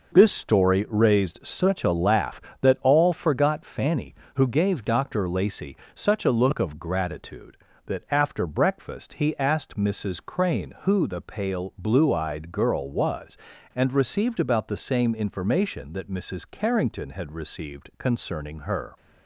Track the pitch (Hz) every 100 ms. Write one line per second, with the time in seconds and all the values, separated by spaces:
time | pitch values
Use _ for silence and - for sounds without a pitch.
0 | _ 170 214 - - 101 92 95 104 110
1 | 110 104 95 - - - 185 190 101 85
2 | 92 110 73 - - - 131 131 131 151
3 | 175 165 165 131 143 156 - - 139 156
4 | 71 - - - 131 131 190 160 107 117
5 | 139 110 92 90 101 - 71 - - -
6 | - 214 147 117 127 - 87 78 82 92
7 | 90 73 - 64 57 _ _ _ - 95
8 | _ 143 147 - 87 82 170 - - 67
9 | - - 147 - 135 156 - - 101 98
10 | 101 90 - - 180 127 71 - - 202
11 | 131 90 - - 98 92 92 - 95 123
12 | 156 87 78 76 82 95 120 80 69 76
13 | 151 95 87 - - - - 127 131 135
14 | 131 - 233 226 131 117 - 98 - 123
15 | 120 110 104 - 92 147 202 - 67 87
16 | 92 92 - 92 - - 220 240 131 -
17 | 71 78 78 80 78 - 76 71 - _
18 | 127 120 - 80 73 78 76 92 57 -
19 | _ _